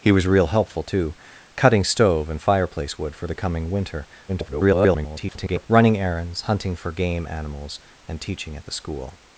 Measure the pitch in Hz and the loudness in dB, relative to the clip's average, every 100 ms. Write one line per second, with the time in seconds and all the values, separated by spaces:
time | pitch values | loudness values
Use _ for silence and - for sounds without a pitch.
0 | 107 98 92 95 80 110 101 - - 98 | 6 4 6 4 4 2 0 -4 -2 -2
1 | 80 - - - - - 131 110 92 - | -2 -6 -20 -20 -18 2 4 4 2 4
2 | 107 82 78 78 - 98 90 - 73 - | 4 4 -2 -2 2 2 0 -4 -8 -6
3 | 78 - 85 82 92 85 80 98 95 78 | -8 -8 -8 -4 -4 -4 -2 -4 -4 -8
4 | - - - 92 - - 98 92 101 78 | -12 -20 -8 -6 -6 2 4 6 4 2
5 | 76 78 98 - 95 90 - 113 117 104 | -2 -8 -10 -8 -6 -6 2 4 6 2
6 | 95 85 85 90 - 104 98 87 87 82 | 0 -2 -6 -8 -4 -2 -2 -6 -8 -4
7 | 90 87 80 80 78 71 71 - - _ | -2 -4 -6 -8 -8 -10 -12 -14 -20 _
8 | - 82 - 92 - 73 - - - 73 | -12 -10 -8 -10 -10 -12 -12 -12 -10 -10
9 | 65 - _ | -10 -16 _